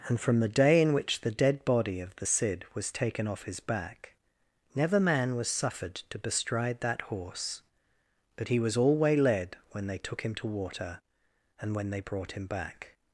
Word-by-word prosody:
And 120 -1 +1
from 120 -3 +3
the 110 -1 +2
day 140 +9 +7
in 155 -1 +5
which 140 - 0
the 115 - -1
dead 135 +5 +2
body 115 -8 +1
of 90 +1 -11
the - - -7
Cid - - +2
was - - -4
taken 110 -2 -2
off 100 - -6
his - - -8
back, - - -6 0.6
never 165 +9 +3
man 130 -9 +3
was 120 -1 -1
suffered - - -2
to - - -8
bestride 120 +1 -1
that 120 -1 -1
horse, 90 -5 -6 0.7
but - - -6
he 120 -1 +2
was 115 0 0
alway 150 +4 +5
led 110 -11 +2
when 100 -1 -7
they 95 -1 -5
took - - -7
him 110 -1 -4
to 115 - -5
water, 100 -4 -7 0.6
and 105 0 -4
when 100 -1 -3
they 100 -1 -5
brought 95 -1 -7
him 95 -2 -9
back. - - -8
115 Hz, 190 wpm, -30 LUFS, 100-135 Hz, 0.7 s, day